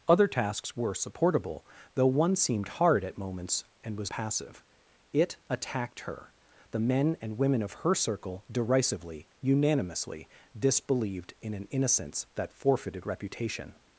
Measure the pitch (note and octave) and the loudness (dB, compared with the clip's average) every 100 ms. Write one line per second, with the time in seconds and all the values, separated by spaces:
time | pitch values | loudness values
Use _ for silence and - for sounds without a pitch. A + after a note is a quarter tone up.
0 | - F3 G3+ - G#2 - - - A#2 F#2+ | 6 6 6 2 0 -2 -6 -2 -2 -2
1 | B2 - E3+ D3+ F#2 D#2 - - - - | -6 0 2 2 -2 -10 -12 -20 -6 2
2 | C3 C3 E3+ F#3+ - A2 G2+ - F3 A#2 | 4 4 2 2 2 0 -2 2 4 4
3 | F#2 - G2 F#2 F2+ - - _ A2+ G#2 | 0 -6 -6 -6 -4 -4 -6 _ -8 -6
4 | G2+ - A2 - - - _ _ _ _ | -6 -4 -4 -6 -8 -16 _ _ _ _
5 | _ C#3+ F3 - _ B2 - C3 A#2+ - | _ 0 0 -2 _ -4 -2 -6 -6 -8
6 | - C2+ - _ _ _ - A2 A2+ B2+ | -10 -10 -14 _ _ _ -6 0 2 4
7 | D3+ D#3+ A2 G#2+ C3+ C3 G2+ - E3 F#3 | 2 0 -6 0 2 2 -2 -2 0 0
8 | - G2+ G2 F#2 - A#2 A2+ C3 C3 F2+ | 0 -2 -6 -10 -4 -2 2 2 2 -4
9 | E2+ D#2 - _ C3 C#3 D3 D3 F2+ D#2+ | -8 -12 -14 _ 2 4 4 2 0 -6
10 | - D#2+ - - - A2 C3+ B2+ - B2+ | -8 -10 -12 -20 -20 0 0 0 0 0
11 | G#2+ F#2+ F2 - A2 G2+ G2+ C3 C3 B2 | 0 -4 -8 -12 -8 -8 -4 -2 0 0
12 | D#2 - - - F2+ - C#3 C3 G2 F2 | -2 -8 -8 -6 -6 0 2 2 0 -8
13 | G#2 F#2+ G2+ - A2+ - D2 - _ | -6 -6 -8 -6 -6 -6 -10 -16 _